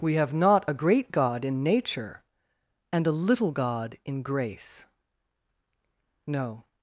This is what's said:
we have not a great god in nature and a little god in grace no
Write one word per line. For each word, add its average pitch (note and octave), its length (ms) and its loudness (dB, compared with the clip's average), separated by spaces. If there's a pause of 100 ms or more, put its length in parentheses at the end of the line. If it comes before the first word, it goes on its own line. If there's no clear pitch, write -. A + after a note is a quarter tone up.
we D#3+ 140 0
have D3 180 2
not F#3+ 320 6
a D3+ 80 -2
great F3 380 2
god B2 320 0
in C3+ 180 -2
nature C#3+ 640 -2 (680)
and E3 140 0
a D#3+ 60 4
little F#3+ 400 2
god A#2+ 540 -4
in C3+ 180 -6
grace B2+ 640 -6 (1400)
no B2+ 380 -6 (200)